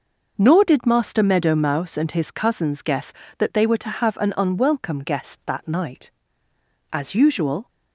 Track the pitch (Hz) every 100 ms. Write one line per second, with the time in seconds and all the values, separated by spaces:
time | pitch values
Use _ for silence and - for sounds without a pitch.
0 | _ _ _ - 208 349 415 285 240 240
1 | 226 - 196 185 165 156 147 147 175 -
2 | 156 170 156 - 226 226 156 143 - 135
3 | - - - _ - 208 214 226 220 -
4 | 226 - 202 - 185 185 262 302 - 143
5 | 139 139 - - - 135 - 165 165 -
6 | - _ _ _ _ _ _ _ _ 151
7 | 135 202 294 277 147 156 247 _ _